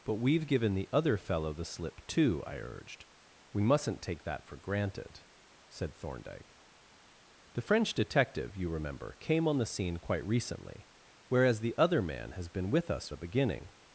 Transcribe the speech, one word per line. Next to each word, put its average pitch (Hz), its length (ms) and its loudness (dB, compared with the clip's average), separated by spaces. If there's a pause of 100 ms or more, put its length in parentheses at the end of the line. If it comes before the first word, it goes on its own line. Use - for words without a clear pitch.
"But 110 120 0
we've 143 320 2
given 117 260 4
the 95 180 0
other 151 260 4
fellow 78 360 -2
the 82 120 -6
slip, - 420 -8
too," 123 400 4
I 73 100 -8
urged. 55 480 -12 (480)
"We 104 80 2
mustn't 113 400 2
take 85 220 -6
that 76 240 -6
for - 80 -14
granted," 98 680 -4 (480)
said 78 240 -6
Thorndyke. 52 640 -12 (960)
"The 120 80 -2
French 220 320 2
detective, 101 640 0
you 90 120 -2
remember, 73 440 -4
came 160 340 2
on 147 120 2
the 117 60 2
scene 87 320 -2
quite 85 280 -2
recently, 50 600 -2 (420)
whereas 127 300 6
the 113 180 -2
other 165 240 4
man 64 300 -4
has 87 160 -6
been 92 240 -2
with 160 180 2
us - 200 -4
the 71 80 -8
beginning. 87 540 -2 (240)